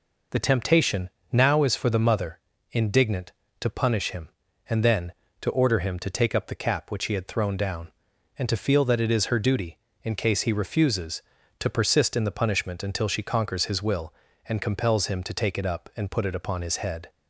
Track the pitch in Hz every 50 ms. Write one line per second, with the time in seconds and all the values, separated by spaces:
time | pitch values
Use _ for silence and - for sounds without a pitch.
0 | _ _ _ _ _ _ - 117 - - 135 123 - - 165 170 - - - 95
1 | 90 90 _ _ _ _ - 120 127 139 147 151 147 131 - - - 123 110 110
2 | 113 117 113 95 92 80 - _ _ _ _ _ _ _ - 120 113 104 98 131
3 | 131 107 104 90 90 - _ _ _ _ _ _ - 117 _ - - 123 117 101
4 | - - - 90 80 - _ _ _ _ _ _ _ - 113 110 107 117 110 90
5 | 87 87 - _ _ _ _ _ - 113 - 127 127 123 117 98 82 95 92 87
6 | - 95 - - 120 113 - 107 - - - _ - 117 - 92 _ - 107 98
7 | - - 104 95 92 - - 117 107 101 98 95 101 98 90 82 85 - _ _
8 | _ _ _ _ _ _ _ - 127 117 117 - - - 139 143 139 123 120 117
9 | 117 110 117 110 - - 123 113 101 131 135 117 90 82 - _ _ _ _ _
10 | _ 113 110 - - 117 104 - - 113 107 104 95 - - 165 160 143 104 95
11 | 82 80 - - _ _ _ _ _ _ _ _ - 107 - 117 107 - - 156
12 | 131 - - 120 107 104 - - 120 110 101 - - 92 90 - - 98 95 -
13 | 113 101 - - 98 - - 113 110 - 92 90 - - 101 95 104 107 101 85
14 | 80 76 _ _ _ _ _ _ _ - 113 101 - 110 101 - - 117 110 107
15 | - - 98 92 90 - - - 117 101 - - 95 92 87 - _ - _ -
16 | 104 95 - 117 98 95 87 90 - - 95 87 87 85 - - - 98 82 85
17 | 85 - _ _ _